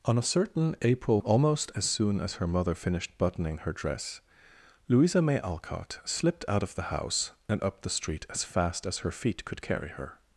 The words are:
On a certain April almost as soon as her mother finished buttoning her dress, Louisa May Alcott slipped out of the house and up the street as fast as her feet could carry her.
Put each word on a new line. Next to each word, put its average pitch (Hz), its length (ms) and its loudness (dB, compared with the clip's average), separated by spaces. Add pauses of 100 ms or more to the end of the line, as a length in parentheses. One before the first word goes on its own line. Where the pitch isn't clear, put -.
On 117 140 2
a 120 60 2
certain 160 580 2
April 117 420 4
almost 143 520 4
as 101 100 -2
soon 104 340 2
as 87 160 -4
her 90 120 -2
mother 87 260 2
finished - 460 -2
buttoning 85 380 0
her - 140 -4
dress, - 480 -6 (680)
Louisa 170 340 6
May 143 160 4
Alcott - 680 -6
slipped - 440 -2
out 101 160 2
of - 100 -8
the - 160 -6
house - 440 -4 (140)
and 107 140 0
up - 200 -2
the - 80 -6
street - 400 -4
as - 140 -6
fast 87 400 0
as 92 160 -6
her 85 120 -2
feet - 320 -4
could - 180 -8
carry - 280 -4
her. - 280 -10 (180)